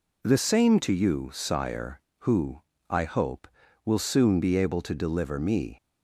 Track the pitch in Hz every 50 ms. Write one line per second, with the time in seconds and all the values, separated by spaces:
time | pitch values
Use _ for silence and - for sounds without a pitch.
0 | _ _ _ _ _ 107 135 131 - - 220 226 233 233 226 196 - - 98 87
1 | 104 98 76 67 65 65 - - - - 85 71 67 62 58 58 58 64 67 -
2 | _ _ _ _ - 131 117 92 76 67 65 71 _ _ _ _ _ _ - 87
3 | 82 78 - - 85 65 65 - - _ _ _ _ _ _ _ _ 110 110 101
4 | - - - 139 127 110 95 87 87 92 90 95 95 87 85 87 - - 90 73
5 | 87 80 82 87 82 69 73 71 76 95 113 95 67 57 58 _ _ _ _ _